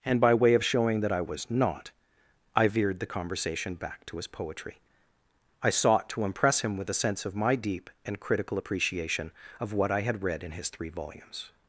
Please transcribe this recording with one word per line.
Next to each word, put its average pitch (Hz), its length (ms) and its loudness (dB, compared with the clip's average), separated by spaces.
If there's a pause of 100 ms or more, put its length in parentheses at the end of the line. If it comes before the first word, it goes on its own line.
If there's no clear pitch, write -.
And 127 160 2
by 120 140 6
way 120 200 6
of 120 120 4
showing 113 360 2
that 104 100 0
I 90 100 0
was 78 280 -8
not, 113 420 0 (640)
I 110 120 6
veered 101 340 0
the 98 60 -4
conversation 90 720 -6
back - 320 -10
to 85 100 -10
his 80 100 -8
poetry. - 520 -10 (840)
I 120 80 4
sought 110 400 4
to 113 140 -2
impress 107 380 2
him 104 160 -2
with 95 120 -6
a 98 40 -2
sense 101 320 -2
of 95 100 -6
my 110 200 2
deep 101 340 -6 (160)
and 104 140 -6
critical - 380 -2
appreciation 87 760 -4 (280)
of 104 140 -6
what 101 180 2
I 101 100 2
had 107 220 -2
read 87 200 -2
in 85 80 -8
his 85 180 -8
three 82 200 -8
volumes. - 640 -10 (180)